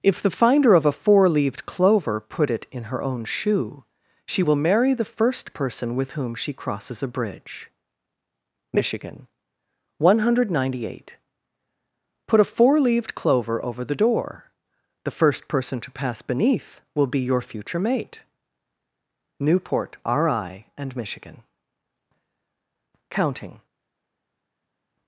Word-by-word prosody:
If 195 Hz, -2 st, +2 dB
the 200 Hz, -, +3 dB
finder 240 Hz, -, +6 dB
of 165 Hz, -4 st, +6 dB
a 150 Hz, -, +5 dB
four 195 Hz, +5 st, +5 dB
leaved 145 Hz, -4 st, 0 dB
clover 185 Hz, -, +2 dB
put 150 Hz, +6 st, -2 dB
it 115 Hz, -2 st, -3 dB
in 125 Hz, -3 st, -9 dB
her 130 Hz, +3 st, -5 dB
own 130 Hz, -4 st, -4 dB
shoe, 190 Hz, -, -2 dB, 0.4 s
she -, -, 0 dB
will 150 Hz, -4 st, +3 dB
marry 210 Hz, -, +3 dB
the 235 Hz, -3 st, -1 dB
first 235 Hz, +4 st, -1 dB
person 125 Hz, -4 st, -4 dB
with 135 Hz, +1 st, -3 dB
whom 125 Hz, -5 st, -5 dB
she 140 Hz, +6 st, -4 dB
crosses 105 Hz, 0 st, -7 dB
a 135 Hz, -, -2 dB
bridge. 120 Hz, -5 st, -8 dB, 1.0 s
Michigan. -, -, -3 dB, 0.7 s
One 190 Hz, +8 st, +6 dB
hundred 235 Hz, 0 st, +2 dB
ninety 130 Hz, -6 st, -1 dB
eight. -, -, -11 dB, 1.1 s
Put 220 Hz, -1 st, +5 dB
a 210 Hz, -, +7 dB
four 270 Hz, +6 st, +5 dB
leaved 235 Hz, -4 st, +1 dB
clover 115 Hz, -2 st, 0 dB
over 125 Hz, 0 st, -5 dB
the 145 Hz, +3 st, -3 dB
door. 230 Hz, +2 st, -1 dB, 0.5 s
The -, -, -4 dB
first 155 Hz, -4 st, +1 dB
person 130 Hz, -3 st, -1 dB
to 130 Hz, -, -11 dB
pass 125 Hz, -4 st, -5 dB
beneath 220 Hz, -, -1 dB
will 145 Hz, -3 st, +2 dB
be 135 Hz, +2 st, -1 dB
your 125 Hz, 0 st, 0 dB
future 115 Hz, +10 st, -7 dB
mate. 260 Hz, -, -2 dB, 1.2 s
Newport, 160 Hz, +6 st, 0 dB
R 150 Hz, +8 st, +2 dB
I, 105 Hz, -3 st, -5 dB
and 135 Hz, -2 st, -8 dB
Michigan. 115 Hz, -5 st, -9 dB, 1.7 s
COUNTING. -, -, -3 dB
145 Hz, 135 wpm, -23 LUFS, 125-210 Hz, 1.7 s, a